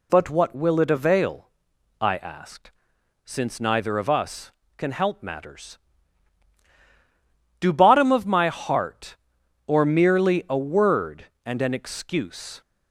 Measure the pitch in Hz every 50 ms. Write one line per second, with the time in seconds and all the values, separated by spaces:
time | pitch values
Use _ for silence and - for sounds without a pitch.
0 | _ _ - 185 180 - 147 165 170 - - 131 156 170 165 160 160 151 156 135
1 | 131 160 185 190 165 95 71 65 _ _ _ _ _ _ _ _ _ _ _ _
2 | 107 104 95 90 - 87 76 - - - - - _ - _ _ _ _ _ _
3 | _ _ _ _ _ - - 139 123 117 - - 117 113 113 113 101 110 104 107
4 | 101 123 151 135 101 - - - - - _ _ _ _ _ - 160 139 127 -
5 | 190 202 202 202 - 95 82 78 - - 71 - - - - _ _ _ _ _
6 | _ _ _ _ _ _ _ _ _ _ _ _ _ _ _ _ _ _ _ _
7 | _ _ _ _ _ _ _ _ _ _ _ _ - 180 160 135 185 202 254 285
8 | 277 262 262 240 190 196 196 175 170 165 - - - - 143 123 95 78 - _
9 | - - - _ _ _ _ _ _ _ _ _ _ - 147 151 151 147 156 165
10 | 175 180 185 185 190 190 180 175 - - 135 135 139 143 156 202 208 202 170 110
11 | 87 80 76 78 - _ _ _ _ 120 123 120 135 127 127 123 - - - -
12 | - - 180 165 107 85 - - - - - - _ _ _ _ _ _